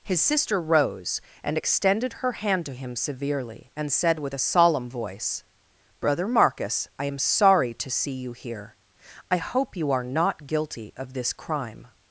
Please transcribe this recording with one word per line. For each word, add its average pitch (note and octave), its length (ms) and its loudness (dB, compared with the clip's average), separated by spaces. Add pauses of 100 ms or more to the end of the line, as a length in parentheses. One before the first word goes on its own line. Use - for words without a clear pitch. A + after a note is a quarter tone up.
His F3+ 180 0
sister - 380 2
rose, C#3 600 2 (220)
and D#3 140 0
extended G3+ 600 0
her B3+ 180 -2
hand G3 340 0
to C#3+ 60 -6
him B2 220 -8
severely, C3+ 800 -4
and D3 160 -4
said, E3 300 2
with C#3 120 -4
a C3+ 120 -4
solemn D#3+ 440 4
voice: A2 540 -6 (560)
"Brother D3 300 0
Marcus, D#3+ 580 2 (100)
I C#3+ 100 -4
am C#3 120 -4
sorry E3 560 4
to - 160 -8
see C3+ 280 -4
you B2+ 160 -6
here. A2 440 -10 (540)
I F3+ 80 2
hope - 360 -2
you D3+ 160 0
are B2+ 140 2
not D#3 400 0
guilty D3 520 -4
of C3 180 -8
this C3 180 -2
crime?" A#2+ 540 -6 (240)